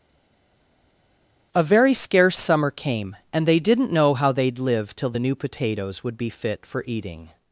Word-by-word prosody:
A 175 - +4
very 230 - +6
scarce 185 -6 +3
summer 150 -4 +1
came, 105 -10 -6 0.2
and 160 0 0
they 165 0 +5
didn't 235 +8 +2
know 150 -3 +4
how 140 0 +2
they'd 130 -1 -1
live 115 -6 -2
till 130 - -3
the 120 0 -5
new 130 +3 -1
potatoes 110 - -6
would 120 -2 -7
be 120 - -4
fit 105 -1 -7
for - - -7
eating. 95 -9 -9
130 Hz, 170 wpm, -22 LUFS, 110-160 Hz, 0.2 s, very